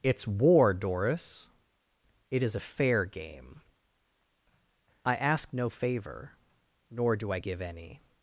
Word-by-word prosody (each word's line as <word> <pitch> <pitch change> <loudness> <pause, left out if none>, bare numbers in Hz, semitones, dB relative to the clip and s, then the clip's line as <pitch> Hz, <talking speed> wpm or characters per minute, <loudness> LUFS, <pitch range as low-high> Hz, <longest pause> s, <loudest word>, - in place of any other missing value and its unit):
It's 130 -2 0
war, 120 - +6
Doris. 95 - -3 0.8
It 130 0 -1
is 120 -3 0
a - - -3
fair 125 -8 +1
game. 70 -8 -15 1.4
I 125 0 +3
ask 145 +4 0
no 125 -2 -2
favor 125 -2 -6 0.6
nor 120 -1 0
do 105 -1 -6
I 95 - -2
give 95 0 -7
any." 85 -2 -12
115 Hz, 125 wpm, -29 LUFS, 90-125 Hz, 1.4 s, war